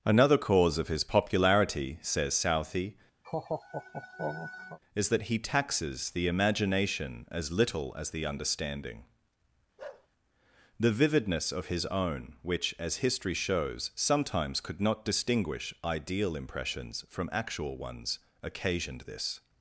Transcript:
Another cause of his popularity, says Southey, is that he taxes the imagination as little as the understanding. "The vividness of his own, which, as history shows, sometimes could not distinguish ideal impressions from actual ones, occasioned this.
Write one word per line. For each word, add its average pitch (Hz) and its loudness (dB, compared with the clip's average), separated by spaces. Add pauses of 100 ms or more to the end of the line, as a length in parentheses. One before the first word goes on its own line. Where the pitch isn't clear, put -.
Another 127 8
cause 87 6
of 76 -2
his 78 -2
popularity, 92 4
says 71 -2
Southey, 90 0 (2000)
is 104 0
that 110 2
he 113 -2
taxes 95 -2
the 87 0
imagination 95 0
as 80 -4
little 85 0
as 76 -6
the 78 -4
understanding. 71 -6 (1700)
"The 113 4
vividness 110 2
of 82 -4
his 87 -2
own, 85 -2
which, - -2
as 82 -4
history 98 -2
shows, 71 -2
sometimes 92 0
could 87 -8
not 107 0
distinguish 101 0
ideal 85 -2
impressions 64 -8
from 87 -6
actual 76 -4
ones, 62 -8 (240)
occasioned 80 -4
this. - -8 (200)